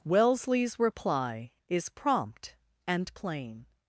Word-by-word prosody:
Wellesley's 240 +6 +4
reply 130 - 0
is 175 -1 -1
prompt 255 - -1 0.3
and 180 +1 -1
plain. 130 - -8
180 Hz, 95 wpm, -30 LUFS, -, 0.3 s, Wellesley's